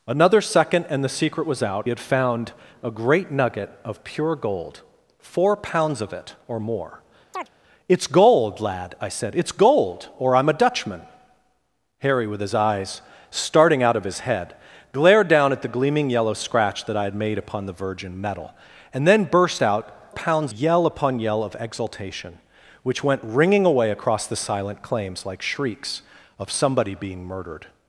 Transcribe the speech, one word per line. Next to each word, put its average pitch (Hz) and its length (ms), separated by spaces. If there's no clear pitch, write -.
"Another 180 340
second 170 480
and 135 140
the 135 60
secret 156 360
was 143 160
out, 107 280
had 117 100
found 120 540
a 120 80
great 139 400
nugget 120 400
of 107 200
pure 156 300
gold, 95 480
four 202 360
pounds 156 440
of 101 120
it 87 220
or 117 140
more. 104 400
'It's - 180
gold, 160 540
lad,' 90 400
I 104 80
said, - 260
'it's 170 160
gold, 185 580
or 127 160
I'm 135 120
a 151 120
Dutchman!' 113 480
"Harry, 131 260
with 104 120
his 101 140
eyes 107 480
starting 156 500
out 117 140
of 101 80
his 98 160
head, 98 340
glared 185 340
down 147 260
at 127 100
the 123 60
gleaming 139 420
yellow 113 240
scratch 104 500
that 107 120
I 104 80
had 101 120
made 107 220
upon 98 280
the 98 60
virgin 92 480
metal, 98 320
and 139 140
then 208 160
burst 170 360
out 107 300
pounds 156 440
yell 160 380
upon 135 340
yell 110 240
of 101 160
exultation, 101 760
which 127 220
went 135 200
ringing 170 420
away 123 240
across 104 360
the 113 120
silent 101 440
claims 98 440
like 95 160
shrieks - 600
of 98 120
somebody 123 440
being 92 320
murdered. 90 400